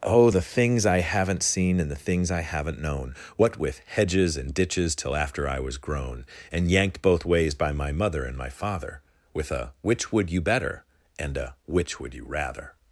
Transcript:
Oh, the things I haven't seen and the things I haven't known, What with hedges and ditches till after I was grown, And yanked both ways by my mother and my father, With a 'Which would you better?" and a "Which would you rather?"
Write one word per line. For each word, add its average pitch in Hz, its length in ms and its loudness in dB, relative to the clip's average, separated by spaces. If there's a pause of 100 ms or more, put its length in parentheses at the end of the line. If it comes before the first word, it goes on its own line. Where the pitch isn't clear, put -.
Oh, 120 280 8
the 92 120 4
things 120 440 2
I 92 140 4
haven't 92 440 0
seen 90 360 2
and 76 120 -2
the 71 40 -4
things 90 360 -2
I 85 80 0
haven't 78 400 -6
known, 69 360 -6 (200)
What 110 220 4
with 73 280 -2
hedges 90 520 2
and 69 160 -6
ditches 90 400 0
till 67 220 -4
after 73 320 -2
I 67 100 -2
was 65 200 -6
grown, 64 460 -6 (280)
And 87 180 0
yanked 95 320 2
both 87 240 4
ways 82 300 2
by 73 160 0
my 71 200 -2
mother 78 320 -2
and 64 140 -8
my 64 120 -8
father, - 520 -8 (320)
With 78 160 -4
a 67 320 -6
'Which - 300 0
would 101 180 2
you 90 100 2
better?" 95 440 0 (340)
and 71 180 -4
a 67 200 -6 (100)
"Which 85 340 0
would 64 140 -10
you 62 100 -12
rather?" 65 500 -6 (180)